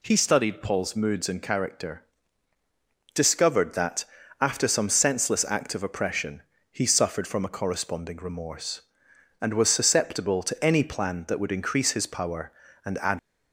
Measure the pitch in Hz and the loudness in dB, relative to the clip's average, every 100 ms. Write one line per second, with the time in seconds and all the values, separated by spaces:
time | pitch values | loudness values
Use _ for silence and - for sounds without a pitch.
0 | - 214 - 147 110 101 - 98 92 110 | 4 2 6 4 4 -2 -2 0 0 0
1 | 107 101 - 92 - 101 95 - 85 76 | 0 0 -2 -4 -2 -2 -2 -6 -10 -10
2 | _ _ _ _ _ _ _ _ _ _ | _ _ _ _ _ _ _ _ _ _
3 | _ - 143 - 170 123 82 - 87 - | _ 2 2 4 4 4 2 0 -2 -4
4 | - - - - 139 - 127 - 104 - | -10 -20 -20 -2 -2 0 0 0 2 2
5 | 143 127 - 104 - 104 - 101 98 - | 2 2 0 0 0 -2 -4 -6 -6 -4
6 | 95 - 78 73 _ _ _ - 123 - | -4 -2 -6 -12 _ _ _ -4 2 4
7 | 110 - 92 107 95 - 95 90 - 82 | 2 0 -4 -2 -4 -2 -2 -2 -4 -6
8 | 82 85 90 85 82 80 - - _ _ | -8 -10 -8 -8 -10 -10 -10 -10 _ _
9 | _ _ _ _ 110 107 113 - - 165 | _ _ _ _ -2 2 4 4 4 4
10 | - - 98 92 - - 156 160 - - | 2 -4 0 0 -2 0 2 4 2 -2
11 | 95 90 82 87 98 95 - 135 131 110 | -4 -4 -4 -4 -2 -2 0 0 0 -2
12 | - - 87 82 78 _ - _ 98 95 | -4 -4 -4 -4 -8 _ -20 _ -8 -2
13 | 95 95 _ _ _ | -2 -2 _ _ _